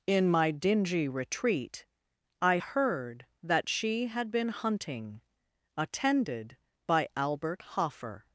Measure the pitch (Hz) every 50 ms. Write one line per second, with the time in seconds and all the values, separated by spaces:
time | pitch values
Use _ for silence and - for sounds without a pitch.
0 | _ - 196 190 190 180 170 165 160 160 151 143 - 190 214 214 196 175 180 170
1 | 151 135 131 131 127 _ - - - 247 196 139 117 98 - - - _ _ _
2 | _ _ _ _ _ _ _ _ 175 180 180 175 - - - 277 277 247 180 139
3 | 123 120 117 120 - _ _ _ - 165 170 151 - - - - - 220 220 226
4 | 247 240 220 240 240 220 220 233 233 233 214 - - 220 214 196 - 165 135 113
5 | 110 107 104 113 _ _ _ _ _ _ _ _ _ _ _ - 156 - - -
6 | - 269 277 277 233 151 123 113 110 113 - _ _ _ _ _ _ - 165 160
7 | 143 - _ 139 139 147 147 143 - 156 175 - - - - 190 175 147 - -
8 | - 113 104 95 _ _